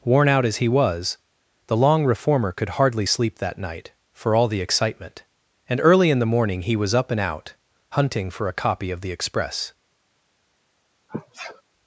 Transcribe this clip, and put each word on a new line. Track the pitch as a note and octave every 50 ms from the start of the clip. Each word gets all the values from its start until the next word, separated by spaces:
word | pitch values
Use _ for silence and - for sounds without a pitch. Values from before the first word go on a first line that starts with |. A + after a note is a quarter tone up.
| _
Worn | A#2+ B2 C#3+ D3
out | C#3+ C#3 C3+ B2
as | A2+ G#2+
he | - B2+
was, | A#2 A#2+ C#3 C3+ G2+ E2+ F2 F2+ - - _ _ _ _ _ _ _ _ _ _
the | - A#2
long | A2 B2+ C#3+ D#3 D#3+ D3+
reformer | C3 A2+ - - D3+ D3 C3 A2 F#2
could | F2+ - A2 F#2
hardly | - - C3+ C3 A#2 A2 G2+
sleep | - - - A#2+ A2 _ -
that | G2+ F2+ -
night, | - F#2+ F2 E2 - - - _ _ _ _ _
for | - - A2+ G#2+
all | A2+ A#2+
the | A2 G#2+ G2
excitement. | F2+ - - - A2+ A2+ - _ F2 - _ - _ _ _ _ _ _ _ _ _
And | - B2 C3 C#3+
early | D#3+ F3+ F#3+ F#3 D#3+
in | C#3+ B2+
the | A#2
morning | A2+ A#2 A#2+ A2+ G#2 F#2 F#2
he | F2 A2+ A2+
was | G#2 G#2 F#2+ A2
up | B2 B2+ -
and | B2 G#2+
out | G2 F2 D#2 - _ - - _ _ _ _ _ _ _ -
hunting | D3 C#3+ C3+ - A2+ F#2+ F#2
for | - - A2
a | F#2
copy | - - - A#2+ F#2+ - G2+ F2+
of | F2+ F2
the | F#2 F#2
"Express." | F2 - - - - A2+ E2 - - - - - _ _ _ _ _ _ _ _ _ _ _ _ _ _ _ _ _ _ _ _ _ _ _ _ _ _ _ _ - - - _ _ - - - - _ _ _ _ _ _